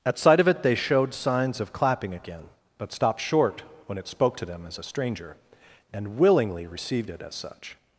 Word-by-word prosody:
At 125 - 0
sight 160 0 +7
of 185 - +5
it 185 - +3
they 125 -3 +4
showed 135 +2 +1
signs 130 -1 -1
of 110 - -7
clapping 130 -9 -1
again, 85 -2 -14 0.3
but - - -10
stopped - - 0
short - - +1 0.2
when 100 - -8
it 95 -1 -11
spoke 125 +6 0
to 115 - -7
them 85 -1 -12
as 85 0 -10
a - - -14
stranger, 105 - -6 0.6
and 100 +2 -9
willingly 120 - +4
received 95 +5 -5
it 85 - -12
as - - -12
such. - - -11
115 Hz, 205 wpm, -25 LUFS, 90-130 Hz, 0.6 s, sight